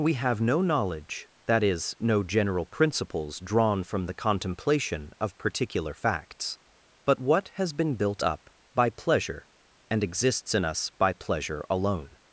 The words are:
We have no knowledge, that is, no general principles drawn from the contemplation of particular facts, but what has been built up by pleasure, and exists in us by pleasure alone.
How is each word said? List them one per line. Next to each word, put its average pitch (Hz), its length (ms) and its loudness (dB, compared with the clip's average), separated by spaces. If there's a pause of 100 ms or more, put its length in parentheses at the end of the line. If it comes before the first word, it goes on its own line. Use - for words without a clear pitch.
We 156 140 2
have 120 260 0
no 131 220 2
knowledge, 101 640 -2 (160)
that 113 160 4
is, 92 380 0
no 107 240 2
general 95 420 0
principles 87 760 -2
drawn 104 440 2
from 92 240 -4
the 92 80 -8
contemplation 98 960 -2 (100)
of 104 160 -4
particular 82 560 -2
facts, - 640 -4 (480)
but 139 140 4
what 147 300 2
has 185 220 -4
been 147 260 0
built 101 260 0
up 80 280 -2 (240)
by 120 180 2
pleasure, - 580 -2 (420)
and 110 100 2
exists 104 540 0
in 98 80 2
us 80 340 -4
by 95 140 4
pleasure 78 580 -4
alone. 95 500 -2 (140)